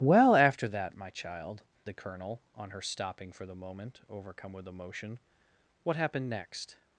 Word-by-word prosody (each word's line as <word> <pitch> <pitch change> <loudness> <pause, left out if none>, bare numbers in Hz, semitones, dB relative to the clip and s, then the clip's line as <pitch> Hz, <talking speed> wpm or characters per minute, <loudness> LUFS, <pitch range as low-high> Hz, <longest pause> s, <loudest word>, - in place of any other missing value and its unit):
"Well, 225 - +9
after 140 -3 +7
that, 100 -3 -6
my 95 -2 -12
child," 85 +5 -10 0.3
the 105 - -10
colonel, 100 +5 -10
on 105 -1 -12
her 95 -1 -12
stopping 95 -1 -6
for 95 - -13
the 95 - -14
moment, 95 +6 -13
overcome 100 -1 -13
with 95 0 -14
emotion, 90 +5 -11 0.7
"what 165 -2 -1
happened 140 -5 -2
next?" 105 -7 -8
100 Hz, 165 wpm, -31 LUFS, 95-120 Hz, 0.7 s, Well